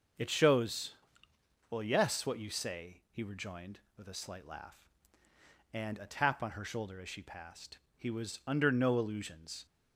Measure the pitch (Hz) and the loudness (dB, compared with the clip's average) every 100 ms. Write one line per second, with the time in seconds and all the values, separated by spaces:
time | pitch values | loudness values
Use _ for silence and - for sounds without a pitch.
0 | _ - - - 156 131 113 - - - | _ -8 -4 8 8 8 4 -4 -8 -12
1 | _ _ _ _ _ _ _ 113 107 151 | _ _ _ _ _ _ _ -6 2 4
2 | 202 - - 117 104 - 113 87 87 90 | 4 2 -2 -4 -4 -4 -4 -6 -10 -16
3 | _ - 104 98 107 87 90 101 _ - | _ -8 -6 -6 -8 -8 -10 -14 _ -18
4 | 98 95 - 95 76 76 71 - _ _ | -12 -10 -10 -12 -10 -12 -12 -18 _ _
5 | _ _ _ _ - _ _ 113 110 104 | _ _ _ _ -20 _ _ -6 -4 -6
6 | 101 - 143 131 113 104 101 117 101 95 | -10 4 4 4 -4 -4 -6 -4 -4 -8
7 | 90 - 87 90 85 - - - _ _ | -10 -12 -12 -12 -12 -14 -18 -18 _ _
8 | 123 113 110 - - 147 143 123 127 120 | -4 -4 -4 -8 -2 4 6 6 6 4
9 | 107 107 101 80 80 - - _ _ | 2 -2 -6 -12 -12 -12 -14 _ _